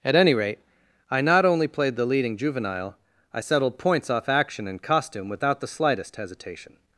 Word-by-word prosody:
At 135 +3 +2
any 170 -3 +8
rate, 105 -3 -2 0.5
I 130 - +1
not 175 +6 +6
only 165 -4 +3
played 145 -4 -2
the 120 +1 -1
leading 125 -3 0
juvenile, 100 -9 -5 0.4
I - - -5
settled 140 -5 0
points 180 -6 0
off 120 +1 -2
action 135 -7 0
and 95 -1 -10
costume 110 -11 -2
without 140 +7 -2
the - - -7
slightest - - -2
hesitation. - - -13
135 Hz, 180 wpm, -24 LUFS, 110-150 Hz, 0.5 s, any